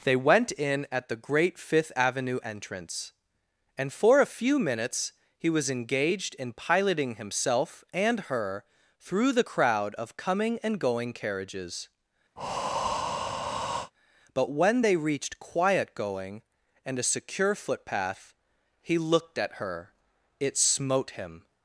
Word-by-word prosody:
They 135 -1 +5
went 155 - +6
in 140 -1 -1
at 125 0 -3
the - - -3
great 150 +10 +1
Fifth 160 0 +1
Avenue 130 0 +1
entrance; 100 -5 -8 0.6
and 135 0 -3
for 235 - +7
a 255 - +5
few 270 +5 +2
minutes 125 - -1 0.2
he 165 - -3
was 155 -4 +2
engaged 135 - 0
in 125 -3 -8
piloting 165 - +1
himself 100 -3 -1
and 215 +4 +2
her 105 - -4 0.4
through 225 +9 +1
the 245 -3 +4
crowd 105 - +1
of 115 0 -9
coming 215 +5 -1
and 215 -1 -1
going 120 -3 -1
carriages; 95 -4 -7 2.4
but 130 0 0
when 200 - +4
they 215 -5 +5
reached 150 -4 -2
quiet 185 +2 +1
going 100 +1 -7 0.4
and 130 -1 -5
a 125 - +3
secure 195 +1 0
footpath, - - -5 0.5
he 170 -2 +1
looked 165 0 +1
at - - -2
her. 85 -5 -7 0.5
It 140 -1 -2
smote 135 -1 +4
him. 80 -2 -12
140 Hz, 130 wpm, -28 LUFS, 115-185 Hz, 2.4 s, for